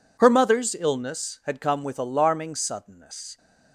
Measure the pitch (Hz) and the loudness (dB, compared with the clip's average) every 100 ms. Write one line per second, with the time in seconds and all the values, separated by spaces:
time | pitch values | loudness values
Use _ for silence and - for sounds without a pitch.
0 | _ _ 240 247 240 226 240 - 165 131 | _ _ 6 6 4 2 0 -2 -2 -2
1 | 123 160 - - - 139 147 143 139 131 | -6 -8 -12 -8 -8 -4 -2 -2 -4 -6
2 | 123 135 156 160 160 151 - 110 - 90 | -4 2 2 2 -6 -6 -6 -8 -12 -20
3 | 80 - - - _ _ _ | -20 -18 -18 -20 _ _ _